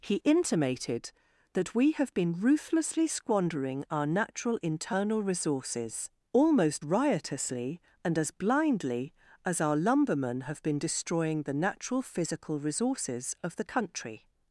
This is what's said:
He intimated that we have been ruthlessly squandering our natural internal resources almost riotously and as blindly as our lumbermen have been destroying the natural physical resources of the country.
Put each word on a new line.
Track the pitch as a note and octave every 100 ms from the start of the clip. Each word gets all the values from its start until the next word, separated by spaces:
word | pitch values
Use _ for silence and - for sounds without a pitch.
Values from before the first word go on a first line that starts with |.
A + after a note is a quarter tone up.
He | - G3+
intimated | D4 E4 F4 F#3 C3+ B2+ - A#2+ - _ _ _ _
that | - F3+
we | A3+ C#4+
have | D#4 C4
been | - F3 E3+
ruthlessly | A3+ D4+ - E4 D#4 - D#4+
squandering | - - G#3 F3 D#3 C3+ C3+ -
our | D#3 D3
natural | F3+ A3+ - A#3+ A3+
internal | E3+ D#3 - F#3 G#3 A3
resources | G3 F3+ E3 C#3 - A#2+ A2+ - - _ _
almost | A#3+ D#4+ C#4+ D#3 -
riotously | D3 G3 C#4+ F3+ - C#3 - B2 B2 E3+ _ _
and | F3+ D#3+
as | D3+
blindly | _ F#3+ C#4 D#4 G#3+ C3+ A#2+ C#3 _ _ -
as | F#3 F3
our | D3+ D3+
lumbermen | F#3+ C#4 C4+ D3+ B2+ B2
have | C3+ D3
been | D#3 D3
destroying | E3 - - E3+ D#3+ D#3
the | D3
natural | C#3 F#3+ - - B3+
physical | - - D#3+ D#3+ - D3+
resources | D3+ D3 B3 C4+ - A#2+ C#3 -
of | F3 -
the |
country. | G#3+ C4 G3 - A#2+ - _ _ _